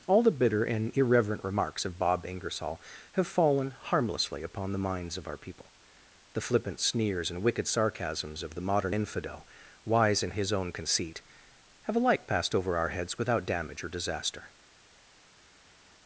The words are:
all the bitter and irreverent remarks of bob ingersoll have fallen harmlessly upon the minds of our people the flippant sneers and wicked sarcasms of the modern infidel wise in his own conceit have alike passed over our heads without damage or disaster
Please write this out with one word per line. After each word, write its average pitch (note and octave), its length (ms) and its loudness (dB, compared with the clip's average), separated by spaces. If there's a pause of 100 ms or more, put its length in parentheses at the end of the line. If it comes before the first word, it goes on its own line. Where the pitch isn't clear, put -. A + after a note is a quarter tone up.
all G#3+ 160 8
the A#3 80 8
bitter A#2 320 4
and A2 340 0
irreverent A#2+ 460 4
remarks F#2+ 420 -2
of F2+ 140 -4
bob F2 260 2
ingersoll E2+ 560 -6 (320)
have F3+ 140 2
fallen C#3 540 2
harmlessly F#2+ 600 -2
upon F#2+ 300 -6
the G2 80 -2
minds F#2 380 -4
of E2+ 100 -10
our D2+ 100 -8
people - 340 -16 (640)
the A2 80 0
flippant A2+ 380 0
sneers F#2+ 500 0
and F2 140 -4
wicked A2 240 2
sarcasms D#2+ 760 -2
of D#2+ 140 -10
the E2+ 60 -6
modern F#2+ 340 0
infidel - 540 -4 (380)
wise G#2+ 380 4
in F#2 80 -4
his G2 220 -2
own F#2 180 -2
conceit E2 500 -4 (600)
have A3 140 -2
alike B3 300 2
passed F#2+ 280 0
over F#2 220 2
our E2 120 2
heads F2 300 -4
without A2 280 0
damage D#2+ 360 -4
or E2 60 -8
disaster E2+ 640 -6 (1600)